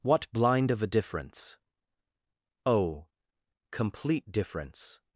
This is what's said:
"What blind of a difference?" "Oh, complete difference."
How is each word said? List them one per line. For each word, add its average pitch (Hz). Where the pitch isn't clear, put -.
"What 147
blind 123
of 110
a 107
difference?" -
"Oh, 90
complete 123
difference." 82